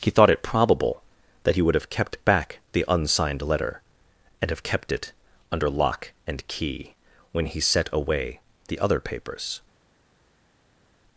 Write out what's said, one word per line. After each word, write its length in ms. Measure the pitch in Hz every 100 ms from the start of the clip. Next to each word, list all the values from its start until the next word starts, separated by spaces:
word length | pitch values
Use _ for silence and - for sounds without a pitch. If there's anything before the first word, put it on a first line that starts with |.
He 80 | -
thought 200 | - 104
it 140 | 76
probable 600 | - 113 113 85 62 - _ _ _ _
that 140 | -
he 80 | 87
would 140 | 82 78
have 140 | -
kept 340 | - 104 -
back 360 | - 95 - - _
the 140 | 90 -
unsigned 540 | 87 76 - 76 71
letter, 400 | 71 78 58 - _ _ _ _ _ _
and 80 | 82
have 120 | 80
kept 280 | - - -
it 200 | 67 - _ _ _ _
under 180 | 90 73
lock 440 | 71 69 - - _ -
and 200 | 69 -
key, 480 | - 78 64 - _ _ _ _
when 160 | 85 78
he 120 | 92
set 300 | - 90 80
away 500 | 76 73 73 62 - _ _ -
the 120 | -
other 200 | 104 78
papers. 640 | - - - - - - _ _ _ _ _ _ _ _ _ _ _ _ _ _ _